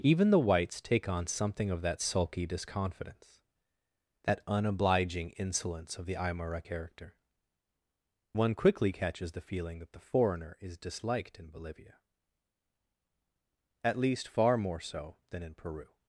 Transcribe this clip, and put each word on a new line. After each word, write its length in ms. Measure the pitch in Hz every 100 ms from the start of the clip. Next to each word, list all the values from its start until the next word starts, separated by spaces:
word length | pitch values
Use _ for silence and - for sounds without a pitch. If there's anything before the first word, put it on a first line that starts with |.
Even 280 | 139 160 208
the 80 | 196
whites 420 | 113 90 87 -
take 260 | - 117 -
on 200 | 87 87
something 420 | - 104 - 104
of 140 | 85
that 180 | 85 80
sulky 460 | - 95 85 - 85
disconfidence, 920 | 87 - 101 95 - - - - - _ _ _ _ _ _ _ _
that 180 | - 101 -
unobliging 840 | 104 104 98 98 92 90 87 85 -
insolence 640 | 95 90 92 82 80 -
of 80 | 87
the 80 |
Aymara 500 | 90 87 87 82 82
character, 540 | - 85 82 - - _ _ _ _ _ _ _ _ _ _ _ _ 107
one 180 | 113
quickly 380 | 110 190 - 101
catches 400 | - 87 - 87
the 80 | 90
feeling 380 | - 92 85 82
that 160 | 80
the 60 | -
foreigner 580 | - 131 113 85 80 -
is 160 | 95 85
disliked 640 | 90 - 110 120 - -
in 100 | 82
Bolivia, 500 | 80 80 - - _ _ _ _ _ _ _ _ _ _ _ _ _ _ _ _ _ _ _
at 160 | 117 113
least 300 | 131 127 -
far 300 | - 117 123
more 240 | 98 82
so 340 | - 80 76 - _
than 120 | 87
in 120 | 82
Peru. 400 | 76 87 78 - _